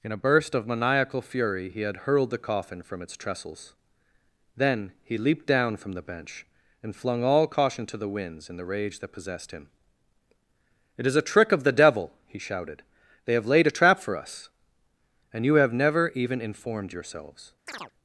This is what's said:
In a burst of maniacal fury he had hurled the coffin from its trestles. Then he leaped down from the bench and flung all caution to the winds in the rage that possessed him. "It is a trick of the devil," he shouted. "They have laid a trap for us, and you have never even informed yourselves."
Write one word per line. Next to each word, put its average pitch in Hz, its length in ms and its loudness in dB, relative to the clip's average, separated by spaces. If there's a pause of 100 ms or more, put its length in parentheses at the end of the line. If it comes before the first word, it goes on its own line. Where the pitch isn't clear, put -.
In 110 80 -8
a 107 60 -6
burst 147 380 2
of 113 100 0
maniacal 123 560 0
fury 101 480 -4
he 98 140 -8
had 104 260 -6
hurled 139 220 2
the 117 80 -4
coffin 95 440 -6
from 90 200 -10
its - 160 -14
trestles. - 580 -10 (800)
Then 113 380 -2 (100)
he 117 140 -4
leaped 139 280 0
down 123 300 2
from 98 160 -10
the 90 100 -8
bench - 440 -14 (360)
and 110 140 -10
flung 120 280 -2
all 147 240 4
caution 131 400 0
to 110 100 -12
the 104 100 -6
winds 90 420 -8
in 87 60 -12
the 87 100 -10
rage 101 340 -6
that - 120 -12
possessed 87 400 -12
him. 73 180 -16 (1300)
"It 120 100 -6
is 135 120 2
a 156 120 -2
trick 214 220 6
of 151 120 2
the 139 100 4
devil," 113 400 4 (120)
he - 140 -16
shouted. 82 420 -8 (440)
"They 117 80 2
have 113 140 0
laid 156 200 6
a 147 40 4
trap 185 280 6
for 98 160 -6
us, - 320 -14 (880)
and 113 100 -4
you 147 120 4
have 135 180 6
never 151 420 2
even 123 240 -2
informed 107 540 -8
yourselves." 80 580 -14 (540)